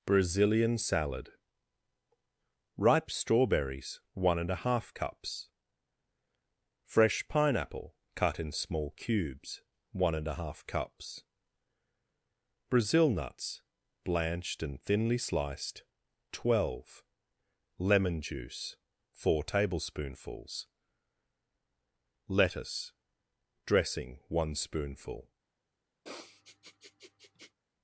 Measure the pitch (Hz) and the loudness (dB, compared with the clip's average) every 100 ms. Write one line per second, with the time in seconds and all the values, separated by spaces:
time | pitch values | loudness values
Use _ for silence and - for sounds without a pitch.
0 | - 98 90 95 104 110 113 117 - 85 | 6 4 4 4 4 4 2 0 0 0
1 | 73 64 - _ _ _ _ _ _ _ | 0 -4 -8 _ _ _ _ _ _ _
2 | _ _ _ _ _ _ _ - 104 151 | _ _ _ _ _ _ _ 2 4 4
3 | - - - 113 123 82 67 67 - - | 0 -10 2 4 4 2 0 -6 -10 -16
4 | _ 95 90 85 85 90 123 120 - - | _ 0 2 2 -2 -2 0 -2 -4 -6
5 | - - - - - _ _ _ _ _ | -6 -6 -14 -14 -16 _ _ _ _ _
6 | _ _ _ _ _ _ _ _ _ - | _ _ _ _ _ _ _ _ _ 4
7 | 110 - - 151 147 110 71 - - _ | 4 2 -2 0 2 0 -2 -8 -10 _
8 | _ - 87 - 78 - - 80 73 - | _ -2 -2 0 -6 -6 -4 -4 -4 -8
9 | - 110 78 67 - - _ _ _ 95 | -2 -2 -2 -8 -14 -16 _ _ _ 0
10 | 87 80 78 76 80 - - 82 - _ | 2 2 -4 -4 -6 -10 -6 -6 -6 _
11 | - - _ _ _ _ _ _ _ _ | -16 -16 _ _ _ _ _ _ _ _
12 | _ _ _ _ _ _ _ 123 107 160 | _ _ _ _ _ _ _ 0 4 4
13 | 156 92 64 - - - _ _ _ _ | 4 2 -4 -10 -12 -12 _ _ _ _
14 | 92 85 82 85 - - 73 69 - 104 | -2 0 0 -2 -4 -6 -6 -6 0 0
15 | 113 120 - 78 71 67 - - _ _ | 2 -2 -2 -2 -2 -6 -10 -12 _ _
16 | _ _ _ - 120 113 78 64 - - | _ _ _ -4 2 2 2 -4 -12 -20
17 | _ _ _ _ _ _ _ - 92 101 | _ _ _ _ _ _ _ -4 4 4
18 | 95 82 - 69 62 - - - _ _ | 4 -2 -4 -8 -8 -10 -12 -14 _ _
19 | _ _ - 78 - 101 104 87 - - | _ _ 2 2 0 0 0 -2 -4 -6
20 | 71 65 - 57 55 - - _ _ _ | -8 -8 -12 -12 -10 -14 -14 _ _ _
21 | _ _ _ _ _ _ _ _ _ _ | _ _ _ _ _ _ _ _ _ _
22 | _ _ - 98 92 - - - - _ | _ _ -2 4 4 2 -8 -10 -12 _
23 | _ _ _ _ _ _ - 101 85 - | _ _ _ _ _ _ 2 2 2 -6
24 | 64 62 _ 82 80 73 - 80 71 67 | -8 -14 _ -2 0 -4 -4 -4 -4 -8
25 | - 55 - _ _ _ _ _ _ _ | -10 -12 -14 _ _ _ _ _ _ _
26 | - - - _ - - - _ - _ | -16 -16 -18 _ -20 -20 -20 _ -20 _
27 | - _ - _ - _ _ _ | -20 _ -20 _ -20 _ _ _